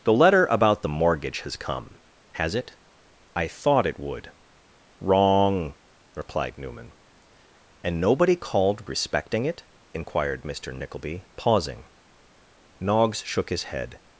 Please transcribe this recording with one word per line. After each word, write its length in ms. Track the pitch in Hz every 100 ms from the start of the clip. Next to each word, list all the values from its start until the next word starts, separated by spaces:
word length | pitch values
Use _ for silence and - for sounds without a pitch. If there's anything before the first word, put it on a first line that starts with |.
'The 100 | -
letter 320 | 113 170 196 180
about 340 | 113 110 104
the 80 | 78
mortgage 520 | 76 85 80 69 -
has 140 | 71
come, 440 | - - 64 60 - _ _ _
has 220 | - 82 104
it? 180 | - - _ _ _ _ _ 87
I 120 | 82
thought 400 | - 147 139 95
it 100 | -
would.' 320 | 71 69 - - _ _ _ _ _ _
'Wrong,' 760 | 95 95 98 98 98 95 78 - _ _ _
replied 420 | - - 87 65 -
Newman. 360 | 67 58 58 - _ _ _ _ _ _ _ _
'and 160 | 90 85
nobody 360 | 92 135 175 175
called 520 | - 101 95 107 -
respecting 580 | 67 - 78 - 110 139
it?' 180 | 170 _ _ _ 85
inquired 500 | - - 73 67 76
Mister 260 | 71 -
Nickleby, 520 | 65 67 71 71 87 - -
pausing. 500 | 120 107 78 64 - _ _ _ _ _ _ _ _ _
Noggs 460 | 95 110 113 110 -
shook 240 | - -
his 220 | 87 -
head. 280 | 69 60 - _